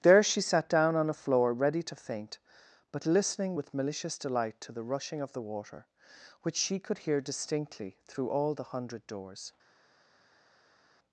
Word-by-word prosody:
There 190 +4 +12
she 205 0 +3
sat 175 -5 +3
down 160 -1 +5
on 155 -1 +3
a - - +1
floor 130 -5 +3
ready 145 +7 +2
to - - -8
faint, 105 -1 -9 0.5
but 145 +1 -7
listening 190 +1 +2
with 145 -2 -6
malicious 145 +4 -3
delight 115 -5 -2
to - - -11
the 115 -1 -8
rushing 140 +5 -4
of 135 -1 -6
the 130 - -6
water, 105 -2 -10 0.6
which 165 -1 -2
she 195 +3 +2
could 205 +2 -4
hear 150 -3 +1
distinctly 140 -6 -5
through 135 -4 -4
all 145 +3 +1
the 135 - -7
hundred 120 -3 -8
doors. 95 -2 -11
145 Hz, 165 wpm, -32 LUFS, 120-160 Hz, 0.6 s, There